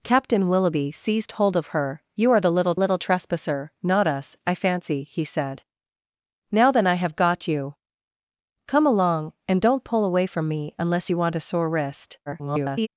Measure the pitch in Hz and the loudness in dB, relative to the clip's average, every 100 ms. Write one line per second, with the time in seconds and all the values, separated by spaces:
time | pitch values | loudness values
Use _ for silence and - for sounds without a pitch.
0 | - 254 - 208 185 185 185 156 143 - | 2 0 2 0 2 2 2 0 -4 -4
1 | - 220 - - 202 175 - 160 139 143 | -2 -2 -2 0 0 0 -2 -2 -2 -6
2 | _ - 233 226 180 175 180 170 190 185 | _ 0 2 4 4 2 0 0 0 0
3 | - 180 - 170 - 143 147 _ 175 190 | 0 -2 -2 -6 -4 -6 -6 _ 0 2
4 | 185 139 - - - 180 190 180 - 143 | 0 -2 -8 -8 -6 -2 -2 -2 -2 -6
5 | 147 - 156 - 139 135 _ _ _ _ | -4 -6 -4 -4 -6 -10 _ _ _ _
6 | _ _ _ _ _ 208 247 254 190 180 | _ _ _ _ _ 4 4 6 2 2
7 | 175 156 175 175 - 151 139 - _ _ | -2 0 0 0 -2 -2 -4 -12 _ _
8 | _ _ _ _ _ _ - 285 302 208 | _ _ _ _ _ _ -2 2 4 4
9 | 180 160 156 _ - 190 220 269 - 226 | 2 0 -4 _ -2 2 2 2 0 -2
10 | 202 180 185 - 160 156 147 - 170 175 | 2 0 0 -2 -2 -4 -6 -4 -2 -2
11 | - 175 170 165 - 175 165 160 139 143 | -2 -2 -2 -2 -4 -2 -2 -2 -4 -8
12 | - - 147 139 143 147 139 139 220 | -14 -12 -12 -10 -4 -4 -2 -4 -4